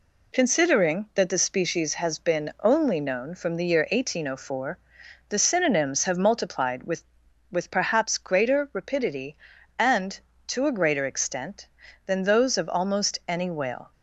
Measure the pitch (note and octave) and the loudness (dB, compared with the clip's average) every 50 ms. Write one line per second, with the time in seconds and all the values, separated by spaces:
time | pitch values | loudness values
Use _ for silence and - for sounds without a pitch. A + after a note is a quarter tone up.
0 | _ _ _ _ _ _ - - B3+ B3 - - E4+ F4 D#4 A3 F3+ D#3 D#3 G3 | _ _ _ _ _ _ 2 2 2 4 4 2 4 4 4 4 4 2 2 -2
1 | G#3+ - _ G3 F#3+ F3 A3+ - - - - G3 F3+ E3 - F3 D#3+ D3 - - | -4 -2 _ 0 2 2 2 0 0 0 0 0 0 0 0 -2 -2 -2 -2 -2
2 | E3+ E3+ D#3+ - _ E3+ D#3+ D3+ D3+ D3+ - - - G#3+ C4+ E4 D#4 B3+ F#3 D3+ | -2 -4 -4 -2 _ 0 0 0 -2 -6 -10 0 2 4 4 4 4 2 0 0
3 | D3 C3+ C3 B2 B2 D3+ F3+ - - F3 E3+ E3+ F3 F3 E3+ D#3+ D3 - F#3+ B3 | 0 -2 -4 -4 -6 -10 -10 -6 -4 -4 -2 -2 0 2 4 2 4 2 0 -2
4 | C4 - - F3 D#3 C3+ C3 - - - C3+ C3 C3 C#3+ F3+ _ _ _ _ - | 0 -2 -4 -4 -4 -4 -6 -8 -8 -8 -6 -6 -6 -8 -10 _ _ _ _ -20
5 | - - - _ _ _ G3+ G#3 - - - F4+ F4+ D#4+ G#3+ D#3+ D3 C3+ C#3 - | -20 -20 -20 _ _ _ -2 0 2 2 2 2 2 4 2 2 2 0 -2 -2
6 | - F#3+ F3+ F3+ F#3+ G#3+ A#3 - G#3 - - - C3 B2+ B2+ B2+ - - E3 - | -2 0 0 2 2 2 2 2 -4 -6 -2 -2 -2 -2 -2 -6 -6 -6 -6 -8
7 | _ _ _ _ _ _ _ _ _ _ - F3+ - - - F#3 F3 - - A3+ | _ _ _ _ _ _ _ _ _ _ -6 -6 -6 -2 -2 -2 0 2 2 0
8 | - - - - _ - F#3 F#3 A3+ A#3 C4+ C#4+ C#4+ C#4 - G3 - - C4+ C#4+ | 0 0 -4 -6 _ 0 2 2 4 4 2 0 0 -2 -6 -10 -6 -4 -2 -2
9 | B3 F#3 C#3+ C3+ C3 C#3+ D3+ _ - - - - - _ _ - A3 C4 B3+ G3+ | -2 -2 -4 -6 -10 -10 -14 _ -20 -20 -20 -20 -20 _ _ 0 2 2 2 2
10 | F#3 G3 - - _ _ _ _ _ - - A#3+ C4+ D4+ B3+ G3 F3 D3+ D3 C#3 | 0 -4 -10 -12 _ _ _ _ _ -8 -4 -2 0 0 0 2 2 2 2 0
11 | C#3 C3 B2+ - - - - C3 C3 F3 G#3 - - _ _ _ - - - _ | -2 -4 -4 -6 -6 -4 -6 -6 -8 -8 -10 -14 -20 _ _ _ -20 -20 -20 _
12 | _ - F#3+ F#3+ F#3+ G3 G#3 A3+ B3+ C4 - G3+ E3 E3 - F3 F#3 G3 G3 G3+ | _ -4 -2 0 2 4 4 4 4 2 2 -2 -2 -2 -2 -2 0 0 0 0
13 | G3 - - - _ - F3 E3+ F3+ F3+ E3+ D3 C#3 B2+ A#2+ - - - _ _ | -2 -2 -6 -6 _ -4 -4 -2 -2 -4 -2 -4 -4 -4 -4 -8 -14 -18 _ _